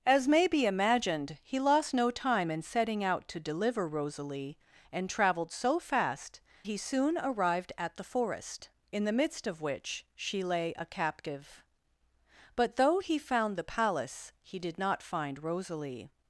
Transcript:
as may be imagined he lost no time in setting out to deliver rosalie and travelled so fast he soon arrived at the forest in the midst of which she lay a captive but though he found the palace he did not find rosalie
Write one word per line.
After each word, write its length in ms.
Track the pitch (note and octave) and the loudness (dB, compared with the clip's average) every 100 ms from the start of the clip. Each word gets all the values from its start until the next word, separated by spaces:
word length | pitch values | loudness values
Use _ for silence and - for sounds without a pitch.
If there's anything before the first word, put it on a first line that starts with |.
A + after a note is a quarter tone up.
as 220 | - C4+ B3+ | 6 4 6
may 200 | D#4 F4+ | 6 6
be 180 | D#4 | 4
imagined 720 | A3+ F#3+ G#3 A#3+ G3+ D#3 C#3+ D3+ | 2 4 4 4 2 -2 -4 -10
he 160 | - C4 | -6 0
lost 340 | C#4 D4 D4+ | 4 4 4
no 160 | B3+ A#3+ | 2 2
time 400 | A#3+ C4 A3+ E3 | 0 0 2 2
in 140 | D#3+ | -2
setting 400 | - A#3 A3+ G#3 | -2 0 0 0
out 240 | F#3+ F3 - | 0 0 -4
to 120 | E3+ | -8
deliver 480 | D#3 D#3+ A3 A3+ E3+ | -4 0 0 0 -2
rosalie 720 | D3+ D3 C#3+ C#3+ C#3 C#3 D3+ _ - - | -2 -2 -4 -6 -6 -8 -12 _ -20 -10
and 180 | F3+ F#3 | -6 -4
travelled 420 | - G3 E3+ E3 | 2 2 4 -4
so 280 | - B3 E4 | -2 0 0
fast 640 | - C4 D#3 C3 - - _ - | 0 0 0 -2 -10 -20 _ -14
he 120 | G3+ G3+ | -8 -8
soon 400 | - C4 C#4+ E4+ | -2 0 2 0
arrived 560 | C4+ A3 F3+ F3 F3+ - | -2 0 2 0 -4 -6
at 180 | E3+ - | -6 -6
the 60 | |
forest 680 | F#3+ B3 A3+ - - - - _ _ | -4 -2 -2 -4 -8 -14 -16 _ _
in 120 | G#3 | -2
the 80 | G#3 | 0
midst 340 | A3+ D#4+ - A3 | 2 0 -2 -6
of 160 | D#3+ | -4
which 420 | D3+ C3+ - - _ | -4 -4 -6 -10 _
she 300 | - - G3 | -10 -6 -4
lay 300 | F3+ F3 E3+ - | 0 0 -2 -4
a 80 | |
captive 760 | E3+ - D#3+ - - C#3 C#3+ - _ _ _ _ _ _ _ - - | -10 -2 -2 -2 -8 -8 -12 -20 _ _ _ _ _ _ _ -20 -8
but 220 | - A#3 A3+ | 0 0 4
though 220 | C4+ F#4 | 4 4
he 180 | F#4 D4+ | 0 -2
found 400 | - B3 G#3+ F3+ | 0 0 0 -2
the 60 | |
palace 720 | D#3+ - A3 D#3+ A#2+ - - _ | -4 0 2 2 -4 -10 -16 _
he 160 | - F#3+ | -12 -8
did 180 | E3+ E3 | -6 -2
not 240 | F#3+ - | -2 -2
find 420 | - E3+ C#3+ C#3 | -2 -4 -4 -4
rosalie 680 | D#3 F3 F3+ D#3+ D3 B2 F#2 _ | -4 -4 -4 -6 -6 -8 -12 _